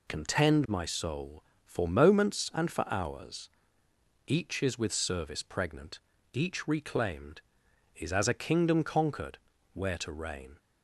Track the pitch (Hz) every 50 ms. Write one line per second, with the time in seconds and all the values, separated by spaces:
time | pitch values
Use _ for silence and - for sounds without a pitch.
0 | _ - - 80 76 - - - 147 151 151 151 139 107 101 90 82 78 - -
1 | - 85 76 71 69 69 73 78 _ _ _ _ _ _ - - 87 85 87 113
2 | 147 185 208 196 208 208 - - - - - 160 170 165 - - - - 113 98
3 | 90 76 69 - - - - - - - _ _ _ _ _ _ _ _ _ _
4 | _ _ _ _ _ - 135 165 - - - - 143 131 113 - 113 104 - -
5 | - - 92 87 80 73 73 - - _ - - 92 85 - 69 71 85 - -
6 | _ _ _ _ _ _ - 120 123 - - - - - 151 156 - - - 139
7 | 117 98 82 69 73 71 76 - _ _ _ _ _ _ _ _ _ _ _ -
8 | - - 90 98 104 117 117 _ - - 156 170 170 165 165 165 156 - - 156
9 | 160 151 139 - 80 69 - - _ _ _ _ _ _ _ 82 95 95 87 82
10 | - - 76 78 80 80 76 69 65 65 71 _ _ _ _ _